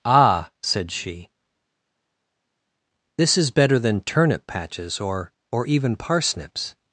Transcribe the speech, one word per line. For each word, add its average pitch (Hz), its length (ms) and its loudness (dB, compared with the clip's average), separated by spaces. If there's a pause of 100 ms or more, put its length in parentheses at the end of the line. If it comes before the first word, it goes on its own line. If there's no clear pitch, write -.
"Ah!" 120 460 4 (140)
said 90 280 -4
she, 87 380 -12 (1900)
"this 160 220 2
is 151 120 2
better 135 300 2
than 107 220 0
turnip 156 460 0
patches 85 520 -8
or 95 320 -6 (180)
or 120 160 -2
even 135 300 0
parsnips." - 800 -4 (180)